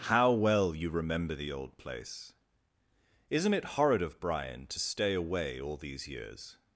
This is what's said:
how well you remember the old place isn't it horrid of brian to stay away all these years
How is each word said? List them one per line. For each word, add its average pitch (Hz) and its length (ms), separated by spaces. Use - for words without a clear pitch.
how 123 260
well 107 420
you 80 160
remember 80 460
the 71 160
old 67 260
place - 560
isn't 180 240
it - 240
horrid 139 260
of 78 160
brian 67 500
to - 120
stay 101 380
away 82 440
all 73 180
these 69 300
years 57 500